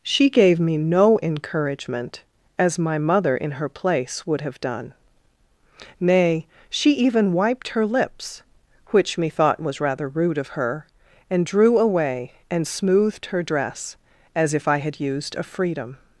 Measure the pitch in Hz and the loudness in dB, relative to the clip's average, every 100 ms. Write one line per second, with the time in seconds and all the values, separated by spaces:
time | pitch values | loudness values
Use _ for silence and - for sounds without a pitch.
0 | - - 277 262 190 170 165 156 160 175 | -4 2 4 6 6 4 2 0 2 4
1 | 208 220 160 151 - 160 147 139 - 120 | 4 4 0 -4 -4 -4 -4 -6 -6 -6
2 | 123 - _ _ _ - 180 175 160 156 | -8 -12 _ _ _ 0 0 0 -2 0
3 | 156 196 170 127 151 139 151 - 185 156 | 2 2 2 -2 -4 -6 -8 -4 -2 -2
4 | 123 - - 151 147 - 131 120 123 - | -4 -10 -4 -4 -4 -8 -8 -6 -10 -18
5 | _ _ _ _ _ _ _ _ - _ | _ _ _ _ _ _ _ _ -20 _
6 | 175 185 175 160 - _ _ - 294 277 | 2 4 4 0 -6 _ _ 0 2 2
7 | 247 226 202 175 214 254 - 226 214 254 | 2 2 2 2 0 -2 -4 -2 0 0
8 | - - - - _ _ _ _ - 202 | -2 -6 -16 -16 _ _ _ _ 0 2
9 | 185 - 160 - 151 - 160 139 143 135 | 2 -2 -4 2 2 2 -4 -2 -2 -2
10 | 143 151 170 151 135 - 120 151 - _ | -4 -2 -2 -2 -6 -4 -4 -4 -12 _
11 | _ _ _ 180 175 196 226 233 226 180 | _ _ _ -2 0 4 4 6 2 2
12 | 147 127 123 _ _ 170 156 - 190 190 | 0 -4 -8 _ _ -4 -4 -2 2 4
13 | 214 - - 180 165 151 120 - - - | 2 -2 -6 -6 -2 -2 -4 -8 -16 -16
14 | _ _ _ 165 160 147 151 147 151 147 | _ _ _ -2 0 0 0 0 -2 -6
15 | 143 139 - - 170 - 180 151 117 135 | -4 -4 -6 -10 -10 -4 -4 -4 -10 -14
16 | _ _ | _ _